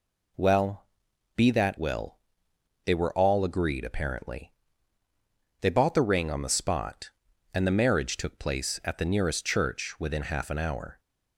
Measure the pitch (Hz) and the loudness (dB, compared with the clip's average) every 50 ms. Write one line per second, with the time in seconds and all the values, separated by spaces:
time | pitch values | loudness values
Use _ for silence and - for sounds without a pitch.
0 | _ _ _ _ _ _ _ - 92 95 98 98 98 98 98 - _ _ _ _ | _ _ _ _ _ _ _ 2 4 6 6 6 4 2 -2 -8 _ _ _ _
1 | _ _ _ _ _ _ _ - 117 123 117 113 101 98 - - 80 73 64 55 | _ _ _ _ _ _ _ 4 4 6 6 4 2 2 0 -2 -2 -2 -2 -4
2 | 53 - _ _ _ _ _ _ _ _ _ _ _ _ _ _ _ 98 90 82 | -6 -10 _ _ _ _ _ _ _ _ _ _ _ _ _ _ _ 0 2 2
3 | 85 82 - 92 95 98 101 101 95 87 82 92 85 80 69 64 58 58 - - | 2 0 2 2 4 4 4 2 0 0 0 0 0 0 0 -4 -6 -6 -4 -4
4 | 78 69 64 57 - - 60 65 - - _ _ _ _ _ _ _ _ _ _ | -4 -4 -4 -6 -8 -10 -12 -12 -12 -16 _ _ _ _ _ _ _ _ _ _
5 | _ _ _ _ _ _ _ _ _ _ _ _ - 95 87 123 135 165 - 160 | _ _ _ _ _ _ _ _ _ _ _ _ -2 2 4 4 2 4 2 2
6 | 131 104 98 90 82 78 73 71 69 67 - - - - 90 69 52 - - _ | 2 4 2 0 0 -2 -4 -4 -2 -2 -4 -2 0 -2 -2 -2 -4 -6 -10 _
7 | - - _ _ _ _ _ _ _ _ - 95 95 95 95 104 117 131 104 78 | -20 -20 _ _ _ _ _ _ _ _ -2 0 2 2 2 2 2 2 2 2
8 | 67 62 - - - 78 - _ - 80 69 67 65 - - - - 85 - - | 0 -2 -6 -6 -8 -10 -10 _ -4 -4 -4 -2 -4 -6 -8 -6 -6 -8 -4 -2
9 | 85 85 98 104 95 82 76 - - - - 110 80 64 58 - - - - _ | -2 0 0 0 0 0 -2 -2 -4 -2 0 0 0 0 -2 -6 -10 -12 -8 _
10 | 80 76 76 73 73 - 85 69 65 - 76 76 80 80 69 57 50 - - _ | -6 -4 -4 -4 -4 -4 -4 -6 -4 -4 -4 -4 -2 -4 -4 -6 -8 -12 -16 _
11 | _ _ _ _ _ _ _ | _ _ _ _ _ _ _